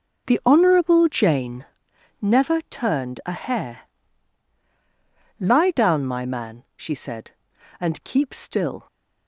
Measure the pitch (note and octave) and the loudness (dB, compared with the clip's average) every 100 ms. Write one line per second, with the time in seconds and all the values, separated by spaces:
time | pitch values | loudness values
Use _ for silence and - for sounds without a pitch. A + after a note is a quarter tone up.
0 | _ _ - A#3+ - D4+ F4+ F4+ F4 E4+ | _ _ -2 2 4 6 6 4 4 4
1 | E4 - F#3 C#3+ B2 B2 - _ _ _ | 4 2 0 0 -4 -10 -14 _ _ _
2 | _ _ G3+ B3 C4+ E4 - - A3+ D3 | _ _ 2 2 2 -2 -4 -6 -2 -2
3 | B2 B2+ - E3+ - A#3+ C3 A#2 _ _ | -4 -10 -10 -10 -6 -6 -6 -12 _ _
4 | _ _ _ _ _ _ _ _ _ _ | _ _ _ _ _ _ _ _ _ _
5 | _ _ _ _ F#3+ C4 F#4 C#4+ G3+ D3+ | _ _ _ _ 2 4 4 2 2 2
6 | C3+ B2 B2+ B2 A2+ A#2 _ _ - C#3+ | -2 -4 -4 -6 -8 -14 _ _ -8 -6
7 | - A#2 - _ _ _ - - E3+ - | -6 -10 -12 _ _ _ -20 -6 -6 -6
8 | - C4 C#4+ - - G#3 D#3 - _ _ | -4 -2 -2 -6 -6 -4 -4 -8 _ _
9 | _ _ | _ _